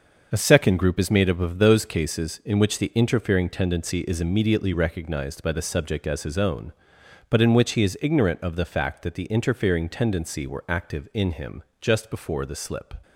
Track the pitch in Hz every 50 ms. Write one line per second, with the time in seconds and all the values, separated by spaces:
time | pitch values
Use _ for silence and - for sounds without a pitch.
0 | _ _ _ _ _ _ - 107 - - 151 139 - 110 92 85 90 92 90 -
1 | 92 - 107 98 95 90 87 87 90 85 87 90 104 107 110 110 - - - 90
2 | 78 78 - - 82 80 - - _ - 101 104 107 107 - - 104 - _ 117
3 | 120 - - 113 - - 98 92 90 87 - - 98 90 87 85 - - - 87
4 | - - 87 82 87 82 92 110 107 110 107 - - 95 87 82 82 80 - 92
5 | 80 80 80 71 69 69 - - - 82 78 78 - - - 90 78 - 78 73
6 | - 78 73 71 - 78 76 95 104 95 71 57 53 73 - _ _ _ _ _
7 | - - - - _ _ - 110 117 117 117 120 120 - - 120 107 95 - -
8 | - 147 165 151 110 87 80 - - 90 82 87 85 - - 85 69 67 - -
9 | - 87 - - 92 - 110 120 - 135 117 - - 95 87 82 82 80 - -
10 | 120 113 95 87 82 - - 80 69 65 67 - _ - 85 85 - _ - 73
11 | 76 - _ 107 98 92 78 69 69 57 50 - - _ _ _ - - 113 110
12 | - - - - - - 80 69 69 67 76 - - - 80 - - _ - -
13 | - _ _